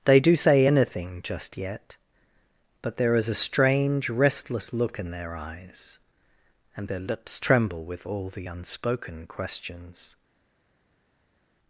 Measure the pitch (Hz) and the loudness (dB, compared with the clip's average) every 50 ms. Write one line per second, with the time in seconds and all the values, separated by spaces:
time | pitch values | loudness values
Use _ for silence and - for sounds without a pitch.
0 | _ - 135 139 135 160 175 - - 165 143 135 131 135 147 139 123 - - 95 | _ 8 6 8 8 6 4 6 6 6 6 6 6 6 6 4 4 2 0 -8
1 | 87 92 92 87 - - 98 82 - - - - 95 92 107 - _ _ - _ | -8 -8 -10 -12 -8 -8 -8 -6 -8 -10 -8 -8 -8 -8 -8 -10 _ _ -20 _
2 | _ _ _ _ _ _ _ _ _ _ _ _ _ _ _ _ - 120 - - | _ _ _ _ _ _ _ _ _ _ _ _ _ _ _ _ -8 -8 -2 0
3 | 127 117 117 117 107 110 104 - - - - - 131 131 135 139 139 139 143 139 | 2 4 4 2 2 0 0 -2 -2 0 2 4 4 4 4 2 2 0 0 -2
4 | 135 - 117 120 139 143 - - - - 123 113 - - - 117 120 113 - - | -2 -4 0 2 4 4 4 0 -2 -4 -4 -4 -4 -4 -2 -2 -2 -2 -2 -8
5 | 92 87 87 87 85 85 82 80 76 80 82 87 95 90 - - - - - _ | -8 -8 -8 -8 -8 -8 -8 -8 -8 -10 -10 -12 -16 -18 -18 -18 -18 -18 -20 _
6 | _ _ _ _ _ _ _ _ _ _ _ _ _ _ _ - 101 98 101 90 | _ _ _ _ _ _ _ _ _ _ _ _ _ _ _ -10 -6 -6 -6 -6
7 | 95 101 113 - _ - - - - - 135 120 113 98 87 82 80 85 87 87 | -4 -6 -6 -6 _ -10 -8 -6 2 4 4 4 4 0 -2 -6 -8 -8 -10 -10
8 | - 98 104 101 95 92 - 101 90 90 85 87 90 - - - - 120 123 - | -6 -6 -6 -6 -6 -6 -8 -10 -10 -10 -10 -10 -10 -10 -10 -4 -2 -2 -2 -2
9 | - - 85 80 80 - - - 95 92 - - - - 87 87 87 90 87 - | -6 -12 -12 -12 -14 -12 -8 -8 -6 -6 -6 -8 -10 -12 -14 -14 -16 -18 -16 -16
10 | - - _ _ _ _ _ _ _ _ _ _ _ _ _ _ _ _ _ _ | -18 -18 _ _ _ _ _ _ _ _ _ _ _ _ _ _ _ _ _ _
11 | _ _ _ _ _ _ _ _ _ _ _ _ _ | _ _ _ _ _ _ _ _ _ _ _ _ _